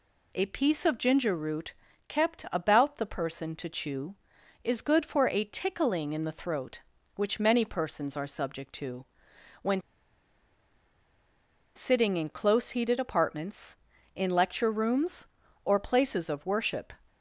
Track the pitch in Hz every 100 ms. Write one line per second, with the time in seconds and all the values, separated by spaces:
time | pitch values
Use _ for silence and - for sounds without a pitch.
0 | _ _ _ - 196 - 277 302 339 247
1 | 247 269 247 170 156 151 - - _ _
2 | _ 294 330 - - - 190 208 285 -
3 | 208 - 165 - 160 160 170 - 151 135
4 | 151 202 _ _ - _ - 233 - 311
5 | - 294 262 196 214 - 381 381 285 175
6 | 147 156 156 - 175 151 131 - _ _
7 | _ - 202 - 214 240 220 - 156 -
8 | 143 143 143 - 139 143 135 - 135 123
9 | - _ _ - - - 185 190 - _
10 | _ _ _ _ _ _ _ _ _ _
11 | _ _ _ _ _ _ _ - - 254
12 | 220 180 156 - 208 226 - 247 233 240
13 | 254 175 165 151 175 - - - _ _
14 | _ - 190 175 185 - 226 214 220 254
15 | 339 - - _ _ _ - 202 - 247
16 | 277 185 165 147 185 208 - 113 - -
17 | _ _